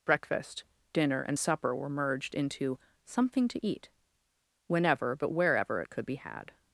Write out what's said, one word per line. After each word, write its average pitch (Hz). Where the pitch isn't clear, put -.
Breakfast, -
dinner, 139
and 143
supper 131
were 139
merged 139
into 135
"something 247
to -
eat," -
whenever 160
but 151
wherever 131
it 73
could -
be 131
had. 55